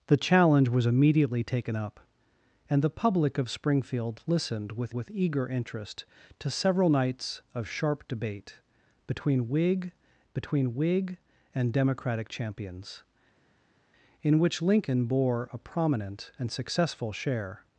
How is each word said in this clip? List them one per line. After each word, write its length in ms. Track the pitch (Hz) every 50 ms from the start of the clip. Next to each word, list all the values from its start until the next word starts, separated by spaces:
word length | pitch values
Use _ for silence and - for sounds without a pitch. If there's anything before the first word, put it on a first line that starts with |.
| _
The 100 | - 147
challenge 520 | 135 - - 180 185 180 160 147 143 135 120
was 160 | 120 127 117
immediately 580 | 120 120 127 143 151 147 156 147 113 123 120 117
taken 320 | - - 123 113 - 110
up, 240 | 110 107 101 _ - _ _ _ _ _ _ _ _ _ _ _ _ _ _
and 120 | 147 143
the 80 | 139 151
public 480 | - - - 233 185 180 151 139 -
of 120 | - 131 117
Springfield 720 | - - - 151 143 139 - - - 120 113 113 110 - _
listened 460 | - 170 165 - - 117 107 104 101 107
with 220 | 113 123 113
with 220 | - 123 113 -
eager 360 | 214 196 185 175 143 139 127
interest 580 | 127 131 127 113 - - 110 104 - - - - _ _ - - _ - _
to 120 | - 143
several 380 | - - - 190 180 185 185 170
nights 520 | 147 139 127 127 127 - - - - - _ _
of 160 | _ 123 110 -
sharp 380 | - - 160 151 147 - -
debate 520 | - 131 107 117 110 101 101 - - - _ _ _ _ _ _ _ _ _ _
between 420 | - 123 - - 151 139 127 120 113
Whig 440 | 135 156 170 180 190 185 180 180 _ _ _ _ _ _ _ _ _
between 420 | 131 - - 160 143 131 123 113
Whig 440 | 131 156 170 180 190 190 180 185 _ _ _ _ _ _ _ _
and 180 | 135 123 120
Democratic 560 | 110 135 135 135 131 - - 131 117 110 110 -
champions, 760 | - - 120 107 101 - 104 92 90 92 101 - - - _ _ _ _ _ _ _ _ _ _ _ _ _ _ _ _ _ _ _ _ _ _ _ _
in 180 | - 151 151 156
which 220 | 170 170 - -
Lincoln 440 | 165 180 208 220 - - 131 127 123
bore 440 | 117 131 135 135 127 120 117 123 -
a 80 | - 120
prominent 720 | _ - - 175 165 156 139 107 101 95 98 101 - - _ -
and 120 | 147 -
successful 600 | - - 123 - - - 170 147 - - 123 110
share. 540 | 101 - - 143 131 113 101 92 98 - _ _ _